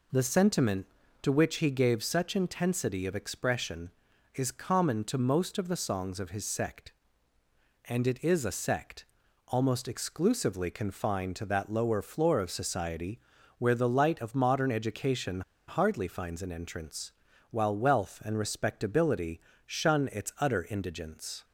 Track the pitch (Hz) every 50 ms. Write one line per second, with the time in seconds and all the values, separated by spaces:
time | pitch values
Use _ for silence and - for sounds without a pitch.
0 | _ _ - 127 127 - - 180 190 208 202 - 135 107 98 95 92 _ _ _
1 | _ _ _ _ - 143 135 147 165 160 - - 165 147 135 131 127 120 120 117
2 | - - - 170 175 - - 202 185 170 - - 180 185 180 - - - 95 95
3 | 92 95 92 101 - - - - - 127 123 120 - - 82 82 85 87 _ _
4 | _ _ _ _ _ _ _ - 131 127 - - - - 185 185 180 156 113 107
5 | 104 - - 131 123 127 135 165 185 - - - 185 175 180 - - - 107 95
6 | 92 95 90 98 98 85 95 107 - - - - 110 82 - - _ - _ _
7 | _ _ _ _ _ _ _ _ _ _ _ _ _ _ _ _ _ - 123 120
8 | 123 127 127 - - 160 185 165 127 98 - - - - 113 87 - _ - -
9 | - _ _ _ _ _ _ _ _ - - 123 131 135 127 127 - - 110 -
10 | - - _ - 160 220 247 - - 120 92 95 90 87 - - 107 98 - -
11 | - 110 101 95 92 92 90 - 110 95 101 98 98 - 107 110 117 117 110 101
12 | 95 - - - 156 170 160 113 95 87 - - 92 - - 95 85 85 82 80
13 | 85 92 117 - _ _ _ _ - _ _ _ 120 120 123 117 123 123 120 135
14 | 143 160 165 - 120 107 - 135 127 123 131 135 135 135 113 110 110 113 - -
15 | - 135 131 120 - 101 92 92 90 _ _ _ _ - - 156 180 214 208 120
16 | 95 87 - - 90 85 85 82 95 90 85 82 85 - - 87 80 78 - -
17 | - - _ _ _ _ _ _ _ _ - 113 107 104 104 101 117 139 143 113
18 | 95 - - - - 107 110 107 104 - - - - 107 - _ 120 101 104 156
19 | 170 156 120 87 85 82 82 - _ - _ _ _ - - - - 170 156 147
20 | 139 117 - 104 - - - - 143 143 120 92 82 - 107 101 92 92 80 87
21 | 82 78 80 - - - - - - _